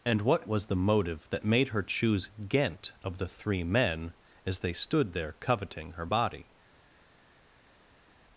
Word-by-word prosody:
And 110 -4 +2
what 140 +9 +3
was 105 -2 0
the 100 - -1
motive 90 -4 +2
that - - -4
made 120 +5 +5
her 105 -5 -1
choose 105 0 +1 0.2
Ghent 135 +4 +1
of 95 -1 -6
the 95 - -3
three 95 0 -3
men 85 -2 +2 0.3
as 95 0 0
they 90 - -2
stood - - +1
there - - -4
coveting - - -2
her 85 0 -8
body? - - 0
95 Hz, 150 wpm, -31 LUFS, 85-110 Hz, 0.3 s, made